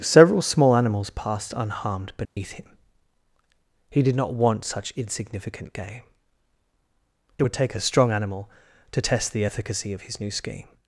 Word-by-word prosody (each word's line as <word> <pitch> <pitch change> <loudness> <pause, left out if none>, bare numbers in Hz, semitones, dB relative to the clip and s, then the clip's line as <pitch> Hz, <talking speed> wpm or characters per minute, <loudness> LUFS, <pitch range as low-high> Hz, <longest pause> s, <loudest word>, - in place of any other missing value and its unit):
Several 170 +5 +9
small 135 -6 +5
animals 105 -4 +1
passed 105 0 -6
unharmed 105 -4 -5
beneath 100 -2 -9
him. - - -16 1.3
He 145 - +3
did 135 -1 +2
not 130 -1 -1
want 115 -2 +1
such 100 0 -5
insignificant 110 -4 -8
game. 105 +6 -11 1.4
It - - +2
would 130 - +2
take 130 -4 -1
a 110 - -5
strong 125 +1 +4
animal 100 0 -4 0.4
to - - 0
test - - 0
the 105 -2 -1
efficacy 105 -1 -4
of 95 - -11
his 120 +1 -10
new 105 -1 -7
scheme. 100 - -7
110 Hz, 155 wpm, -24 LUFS, 100-125 Hz, 1.4 s, Several